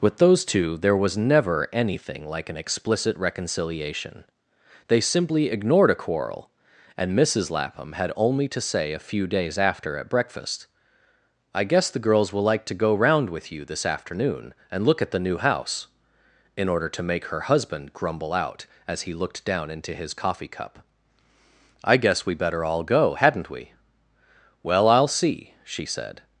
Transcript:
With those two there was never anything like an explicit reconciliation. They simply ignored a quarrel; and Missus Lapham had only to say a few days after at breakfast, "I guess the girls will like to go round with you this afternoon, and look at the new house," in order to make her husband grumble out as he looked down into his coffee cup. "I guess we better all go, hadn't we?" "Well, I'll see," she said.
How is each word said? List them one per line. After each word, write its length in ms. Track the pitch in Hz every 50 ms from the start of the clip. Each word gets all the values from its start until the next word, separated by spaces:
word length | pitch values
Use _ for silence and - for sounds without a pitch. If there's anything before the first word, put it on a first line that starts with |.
With 160 | - 104 -
those 260 | - 170 180 185 180 -
two 340 | - - 101 85 80 82
there 200 | 82 90 101 101
was 200 | 98 98 95 90
never 520 | 104 107 127 147 151 123 92 85 76 73 -
anything 540 | - 117 120 104 87 76 - - 67 - 76
like 240 | 76 80 82 - -
an 80 | 82
explicit 580 | 78 80 - - - _ 110 110 101 - 113 101
reconciliation. 1080 | - 95 87 - - 90 85 - - 85 82 82 80 76 76 76 - - - - - - _ _ _ _ _ _ _ _ _ - - _
They 120 | - 117 117
simply 500 | - - - 175 175 156 160 156 151 -
ignored 420 | 113 104 104 110 151 190 196 123
a 40 | 95
quarrel; 540 | - - - 85 78 64 53 - - - _ _ _ _ _ _ _ - - -
and 180 | - 92 90 92
Missus 360 | 113 151 - - 117 90 76
Lapham 420 | 80 76 67 69 - - 67 76 82
had 180 | - 92 85 -
only 300 | - 110 120 135 135 143
to 120 | 135 - 127
say 340 | - - - 92 78 76 78
a 60 | 80
few 280 | - - - 101 95
days 320 | 87 98 95 87 80 78 98
after 380 | 98 95 87 - - 80 73
at 120 | 73 65 -
breakfast, 560 | - 123 120 - - - 65 - - - - _ _ _ _ _ _ _ _ _ _ _ _ _ _ _ _ _ -
"I 120 | 95 104
guess 260 | 98 160 185 175 -
the 140 | - 131 107
girls 280 | 110 107 107 104 98 101
will 80 | 101
like 240 | 101 107 110 107 -
to 180 | - 101 90 110
go 120 | 107 107
round 340 | 101 113 139 160 151 135 90
with 220 | 82 78 - -
you 120 | 85 76 71
this 220 | 69 78 - -
afternoon, 720 | 92 78 - - - 85 92 127 139 85 60 57 62 - _ _ _
and 160 | 92 95 104
look 160 | 135 160 - -
at 80 | -
the 140 | - 92 92
new 120 | 92 90
house," 480 | 82 - 139 110 67 - - - - - _ _ _ _ _ _ _ _ _ _ _ _ _ _
in 100 | - 98
order 220 | 95 87 85 82 85
to 140 | - - 87
make 220 | 87 87 85 -
her 160 | - 82 78
husband 520 | - - 139 151 - - 82 73 71 73 _
grumble 400 | - 92 85 82 78 78 78 87
out 320 | 92 80 65 - - - _ _ _ _
as 160 | - 85 - -
he 100 | 90 82
looked 320 | 82 90 87 - - _
down 240 | 104 95 87 78 76
into 240 | 80 80 80 - 80
his 220 | 71 85 76 -
coffee 340 | - - 95 90 - 73 69
cup. 300 | - - - - _ - _ _ _ _ _ _ _ _ _ _ _ _ _ _ _ _ _ _ _ _ -
"I 140 | - 120
guess 280 | 127 117 104 90 - -
we 80 | 95 87
better 320 | 78 92 85 82 82 80
all 160 | 80 80 85
go, 320 | 85 82 113 151 151 87 71
hadn't 380 | - 135 156 139 98 78 -
we?" 220 | 65 62 - - _ _ _ _ _ _ _ _ _ _ _ _ _ _ _ _ _ _ -
"Well, 240 | 80 90 95 107
I'll 200 | 110 117 123 143
see," 460 | 143 - - 180 160 95 - - - _ _ _
she 220 | - - - 80
said. 380 | - - - 57 50 50 - _ _ _ _